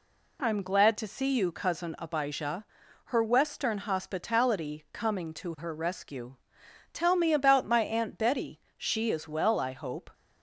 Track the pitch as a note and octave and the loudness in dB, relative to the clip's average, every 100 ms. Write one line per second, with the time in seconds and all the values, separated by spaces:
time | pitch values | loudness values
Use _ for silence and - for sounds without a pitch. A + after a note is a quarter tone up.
0 | _ _ _ - A#3+ G#3 F#3+ G3 G#3+ G#3+ | _ _ _ -4 -2 0 0 6 6 4
1 | G#3 - C4+ C4 F3+ - F#3+ F3 E3+ - | -8 -4 0 2 2 2 -2 0 -4 -6
2 | E3 D#3+ D3 C#3+ D3 F3+ - _ - - | -4 -2 -2 -2 -4 -4 -8 _ -20 -20
3 | - A#3 A3 A#3+ D4 - B3+ G#3 G#3+ F#3+ | -2 0 4 2 2 -2 -2 -2 -2 -4
4 | - F#3 - A3+ B3+ G3 D3+ D3+ _ - | -2 -8 0 2 2 0 -2 -8 _ -4
5 | A3+ G3+ E3 D3+ F3+ D#3+ E3+ D#3 E3 F#3 | -2 -2 -4 -6 -8 -6 -6 -2 -4 -4
6 | - C3+ A#2+ C3+ _ _ - - _ - | -10 -8 -10 -14 _ _ -20 -20 _ 0
7 | F4 F4+ E4 D4+ C4+ C4+ - A#3 A3 A3+ | 2 4 2 4 6 4 4 0 2 -2
8 | A3+ E3+ A3 C#4+ D3 D#3 _ _ - A3 | -2 0 0 0 -4 -10 _ _ -6 -2
9 | A3+ E3 - D#3 F#3+ G3 C3 C3 C#3 D3 | 0 -2 -2 0 2 2 -2 -4 -6 -6
10 | - _ _ _ | -10 _ _ _